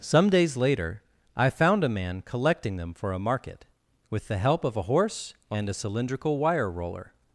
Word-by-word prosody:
Some 170 +7 +6
days 170 -7 +4
later, 120 -8 0 0.3
I 130 +3 +4
found 185 +7 +4
a 150 - +3
man 95 -4 -5
collecting 125 - 0
them 85 -1 -8
for 95 +3 -5
a 90 - -4
market, 120 +6 -4 0.4
with 110 -1 -5
the 110 -3 -3
help 145 - +2
of 120 - -1
a 105 - -2
horse 190 - 0 0.2
and 105 -1 -3
a 100 - -3
cylindrical 125 +8 -2
wire 155 - +2
roller. 85 0 -9
120 Hz, 190 wpm, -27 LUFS, 100-155 Hz, 0.4 s, Some